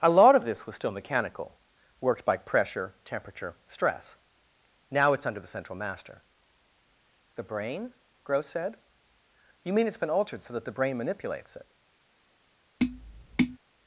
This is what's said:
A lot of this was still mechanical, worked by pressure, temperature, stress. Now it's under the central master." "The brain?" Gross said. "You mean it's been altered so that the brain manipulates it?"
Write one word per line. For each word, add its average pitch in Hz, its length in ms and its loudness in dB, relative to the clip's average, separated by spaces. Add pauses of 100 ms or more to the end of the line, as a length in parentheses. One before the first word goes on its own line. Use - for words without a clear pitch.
A 165 60 8
lot 202 260 10
of 208 100 4
this 110 200 -4
was 110 100 -10
still - 180 -4
mechanical, 101 640 -4 (420)
worked 127 240 0
by 98 140 2
pressure, 98 640 -2
temperature, 98 520 -10 (120)
stress. - 480 -4 (720)
Now 143 220 4
it's 139 140 -2
under 107 160 -4
the 90 120 -18
central 95 240 -10
master." 98 460 -10 (1120)
"The 113 80 -8
brain?" 123 480 -6 (320)
Gross 139 240 0
said. 175 300 -6 (880)
"You 175 80 -2
mean 226 140 4
it's 202 120 -6
been 160 100 -2
altered 175 320 -2
so - 120 -14
that 117 100 -4
the 123 80 -6
brain 131 240 -2
manipulates 117 640 -6
it?" - 100 -18 (2250)